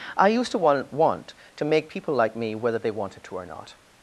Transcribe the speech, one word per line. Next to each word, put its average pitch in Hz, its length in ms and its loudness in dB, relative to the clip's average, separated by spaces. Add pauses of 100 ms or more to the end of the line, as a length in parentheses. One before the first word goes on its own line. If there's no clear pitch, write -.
(180)
I 190 120 6
used 233 240 0
to 262 40 -2
want 143 340 2
want 127 440 0 (220)
to - 80 -2
make 156 260 0
people 170 260 -6
like 113 220 2
me 113 180 -4
whether 113 240 -2
they 110 140 -2
wanted 98 320 -8
to - 100 -14
or 92 120 -10
not. 85 280 -16 (280)